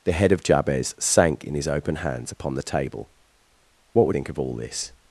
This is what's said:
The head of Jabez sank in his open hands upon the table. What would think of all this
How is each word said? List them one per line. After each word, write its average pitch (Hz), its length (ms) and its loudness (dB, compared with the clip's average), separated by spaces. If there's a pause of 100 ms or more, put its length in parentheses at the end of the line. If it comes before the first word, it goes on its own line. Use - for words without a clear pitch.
The 90 100 2
head 92 180 4
of 92 120 2
Jabez 71 540 2
sank - 460 2
in 73 100 -8
his 73 140 -4
open 73 300 -4
hands 64 340 -6
upon 69 240 -8
the 67 80 -6
table. 64 480 -6 (800)
What 113 140 6
would 87 80 -2
think 69 200 -4
of 73 100 -6
all 64 160 -4
this - 380 -10 (160)